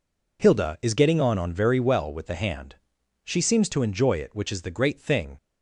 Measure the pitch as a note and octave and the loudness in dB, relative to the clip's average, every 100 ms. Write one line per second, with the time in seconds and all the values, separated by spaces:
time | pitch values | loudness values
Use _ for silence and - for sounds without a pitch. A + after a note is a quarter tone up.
0 | _ _ _ _ G#3+ A#2+ D#2 D#2 A#2+ G#2+ | _ _ _ _ 4 4 0 -4 -4 2
1 | D3 E3 B2+ G2+ F2 E2+ A2 B2+ B2 A#2+ | 2 4 2 0 -2 0 2 2 2 0
2 | D2+ D2+ - F2 G#2+ C#2 C#2 - _ _ | -2 -8 -8 -6 -4 -6 -12 -20 _ _
3 | _ _ - F3 - A3+ G#3 D3 A#2 F#2+ | _ _ -6 -2 2 2 2 0 -2 2
4 | C3 E2+ C#2 G#2 G2+ G2 F#2 F2 C#3 - | 0 0 -4 -8 -6 -6 -8 -2 -2 -2
5 | - C3 C#2+ C2 _ _ | -2 -2 -2 -16 _ _